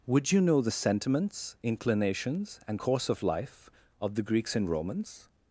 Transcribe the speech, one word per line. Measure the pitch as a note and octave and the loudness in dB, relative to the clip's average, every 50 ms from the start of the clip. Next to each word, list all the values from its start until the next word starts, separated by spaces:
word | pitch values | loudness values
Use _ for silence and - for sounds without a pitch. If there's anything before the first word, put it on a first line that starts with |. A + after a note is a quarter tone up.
| _ | _
Would | - B2 C#3+ C#3 - | 2 2 2 4 4
you | F#3 G3 | 4 4
know | F#3 E3+ D#3+ C#3 | 4 6 4 4
the | A#2+ A2+ | 2 0
sentiments, | - - - G#2+ G2+ G#2 - C3+ C3+ D3 G3 G3+ - - - - - _ | -2 0 2 2 2 2 2 0 0 2 0 -2 -4 -8 -14 -14 -14 _
inclinations, | - A#2 A2+ - - A#2+ A2 G#2 G#2 G2 F#2+ - - B2 D3 F#3+ G#3 - - - - | -4 -4 -2 0 0 0 2 2 2 0 0 -2 -4 -4 -4 -4 -4 -8 -12 -16 -8
and | - G#2+ | -8 -6
course | G2+ - B2+ C3 A#2+ - - | -2 0 0 0 0 0 -2
of | A2+ - - | -2 0 0
life | F#2 D#2 E2+ B2 - - - - - _ - _ _ _ _ | -2 -2 -2 -6 -8 -14 -20 -20 -20 _ -20 _ _ _ _
of | G#2+ G2+ G2+ | -6 -4 -4
the | A2 | -4
Greeks | G2+ - A2 A2+ A2+ - - | -2 0 0 0 0 0 -2
and | A#2 G2+ E2+ | -2 0 0
Romans? | E2 D#2 D#2+ F#2 B2+ G3 G#3+ - - - - _ _ _ _ _ | 0 -2 -2 -2 -4 -6 -8 -8 -14 -20 -20 _ _ _ _ _